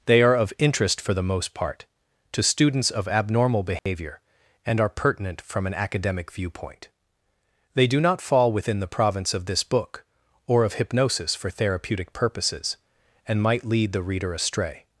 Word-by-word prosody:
They 115 0 +8
are 120 +1 +7
of 110 -5 0
interest 150 -2 +3
for 100 - -1
the 95 -1 -2
most 95 -1 -2
part, - - -6 0.5
to - - -1
students 140 -4 +4
of 105 -4 -4
abnormal 110 +1 +2
behavior 90 -3 -6 0.5
and 115 -1 +1
are 105 - +3
pertinent 100 - -2
from 100 -3 -4
an 95 - -5
academic 100 -3 -3
viewpoint. 90 -4 -11 0.9
They 130 -1 +6
do 135 +4 +2
not 180 +2 +3
fall 125 -4 +4
within 105 0 -2
the 95 - -4
province 100 -1 0
of 95 -1 -5
this 95 -3 +1
book - - -2 0.4
or 120 -1 +5
of 100 - -2
hypnosis 120 -10 +1
for 95 - -6
therapeutic 95 -1 -3
purposes - - -1 0.5
and 105 -1 0
might 120 +3 +2
lead 110 -2 +1
the 100 -2 -3
reader 95 -1 -4
astray. 85 - -3
105 Hz, 170 wpm, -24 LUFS, 95-120 Hz, 0.9 s, They